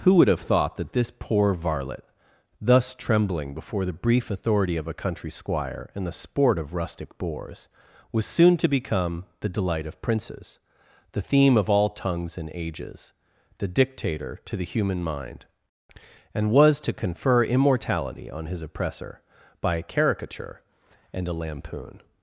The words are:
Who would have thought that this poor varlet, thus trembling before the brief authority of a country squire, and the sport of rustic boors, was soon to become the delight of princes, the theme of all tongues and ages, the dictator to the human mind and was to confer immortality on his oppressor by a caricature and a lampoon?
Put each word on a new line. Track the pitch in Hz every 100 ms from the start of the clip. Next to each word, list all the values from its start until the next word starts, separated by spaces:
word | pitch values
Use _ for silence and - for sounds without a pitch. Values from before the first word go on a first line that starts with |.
Who | 185
would | 190 113
have | 87
thought | - 95 76 -
that | 82
this | 123 -
poor | _ - 107 101
varlet, | 90 82 76 65 57 _ _ _ _ _ _
thus | 107 127 123
trembling | - - 110 101 85 69
before | 73 - 104
the | 92 82
brief | 117 123 -
authority | 98 120 104 92
of | 82 78
a |
country | 78 98 85 80
squire, | - - 82 67 64 65
and | 101 90
the |
sport | - - - 135 87
of | 73
rustic | 87 82 - - -
boors, | 87 73 50 - - _ _ - _
was | 113
soon | - - 175 175
to | 165
become | 135 - 98 87 85 90 _
the | 104
delight | 98 90 80
of | 78 -
princes, | - 110 - - - - _ _ _ _ _
the | 104
theme | - 139 139 117
of | 98
all | 101 104
tongues | - 95 87 85 -
and | 78
ages, | 87 82 78 57 - - _ _ _ _ _
the | 95
dictator | 92 131 - 98 78 67 -
to | - -
the |
human | 90 113 101 90
mind | 85 73 60 - - _ _ _ _ - - - _
and | 104 107
was | 123 151 147
to | -
confer | 101 95 85 135 123
immortality | 120 127 139 127 - 90 67 - 55
on | 69 80
his | 90
oppressor | 78 - 85 - 50 - _ _ - _
by | 90 85
a |
caricature | - - 151 104 - - 50 - _ _ _ _ _
and | 92 87
a |
lampoon? | 82 80 73 - 76 64 - _ _